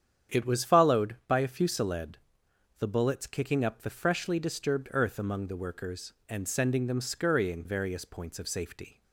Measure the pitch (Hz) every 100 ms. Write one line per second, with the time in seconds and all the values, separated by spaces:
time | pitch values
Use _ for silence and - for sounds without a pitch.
0 | _ _ _ 123 120 123 - 170 160 120
1 | 104 120 - 131 135 - 180 - 101 85
2 | 78 78 _ _ _ _ _ _ 110 117
3 | 120 127 - - 135 139 117 - - -
4 | 175 170 - 170 160 - - 139 131 135
5 | 117 - 101 101 95 92 90 - 92 90
6 | - _ - 107 92 - 127 131 123 127
7 | 123 - 170 151 92 85 85 98 95 90
8 | - - 85 - 80 98 85 - - _
9 | _